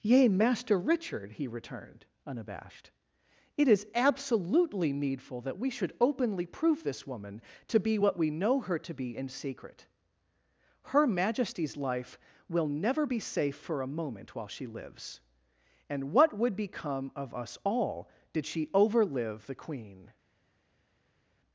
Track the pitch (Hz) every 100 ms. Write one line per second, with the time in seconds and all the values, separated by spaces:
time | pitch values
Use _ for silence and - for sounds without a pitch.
0 | 208 262 247 190 226 247 - 190 202 339
1 | - 117 101 113 131 117 - 120 - -
2 | - _ - 123 107 95 - - - _
3 | _ _ _ _ _ - 277 202 - 240
4 | 262 - - 220 175 285 339 202 160 139
5 | 143 131 - 123 127 175 254 - 196 -
6 | 262 - 240 190 175 - 330 311 147 131
7 | - 120 101 104 - - - 226 220 214
8 | 202 180 156 151 202 269 190 170 - 135
9 | 127 113 135 - 139 131 - - - _
10 | _ _ _ _ _ _ _ _ - 285
11 | 294 180 196 226 233 - 151 147 135 127
12 | 127 - _ _ - 165 156 147 202 285
13 | 285 240 - - 143 139 - 147 131 156
14 | 156 101 101 117 104 - 123 107 69 -
15 | - - _ _ _ _ _ _ _ 143
16 | 135 175 220 208 240 190 202 - 156 135
17 | 135 147 135 123 117 - 196 240 151 85
18 | - _ _ 160 151 160 156 196 214 233
19 | 202 135 113 107 - 127 - 139 107 95
20 | 92 _ _ _ _ _ _ _ _ _
21 | _ _ _ _ _